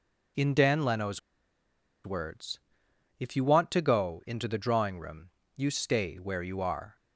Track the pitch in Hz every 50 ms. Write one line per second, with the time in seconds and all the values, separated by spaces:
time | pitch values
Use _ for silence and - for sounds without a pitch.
0 | _ _ _ _ _ _ _ 143 139 143 139 147 139 139 143 160 151 123 113 107
1 | 107 101 104 - _ _ _ _ _ _ _ _ _ _ _ _ _ _ _ _
2 | _ 92 95 87 80 78 - - - - - - _ _ _ _ _ _ _ _
3 | _ _ _ _ 127 - - 139 131 139 147 165 170 - - 180 156 139 120 107
4 | 95 87 82 85 - - 117 113 117 110 113 104 - 120 117 113 107 98 92 87
5 | 80 78 80 80 - 92 _ _ _ _ _ - 135 143 - - - - 131 113
6 | 98 82 80 90 90 98 95 90 87 90 95 95 92 90 82 69 - - - _
7 | _ _ _